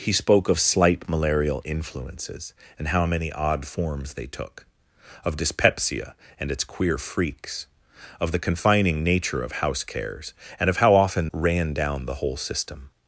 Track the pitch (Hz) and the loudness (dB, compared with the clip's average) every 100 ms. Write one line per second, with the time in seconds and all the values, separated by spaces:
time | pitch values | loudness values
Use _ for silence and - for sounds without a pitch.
0 | - 98 - 104 92 85 - 95 90 87 | 0 0 6 6 6 2 4 6 4 4
1 | - 82 78 76 73 67 - 78 80 67 | 0 0 2 2 2 -2 -4 -4 -4 -8
2 | 64 - - - - _ - - 76 90 | -10 -10 -10 -10 -14 _ -20 -8 -2 2
3 | 85 85 82 - 76 76 69 - 82 71 | 2 0 -2 -2 0 0 -2 -4 -2 -4
4 | 67 - 60 - - - - _ _ _ | -6 -10 -10 -10 -12 -14 -20 _ _ _
5 | - - 87 76 80 - 98 - - 60 | -20 -6 -4 -2 -4 0 0 0 -6 -6
6 | 57 - - - 71 65 - - 90 71 | -10 -16 -20 -10 -6 -6 -8 -2 -2 -2
7 | - - 87 - - - - _ _ - | -4 -4 -4 -4 -12 -12 -12 _ _ -20
8 | - - 85 85 - 82 107 104 95 78 | -20 -6 -2 0 -2 0 4 4 4 2
9 | 82 90 - 69 62 - 76 62 - - | 2 2 0 -4 -6 -4 -4 -4 -6 -8
10 | 53 50 - _ - - 90 90 117 98 | -8 -10 -14 _ -20 -2 0 6 8 8
11 | 95 - 80 80 85 85 80 73 73 71 | 6 2 -2 0 2 2 0 0 -2 -2
12 | 64 69 69 69 - - - 71 69 _ | -4 -4 -4 -4 -6 -6 -6 -12 -16 _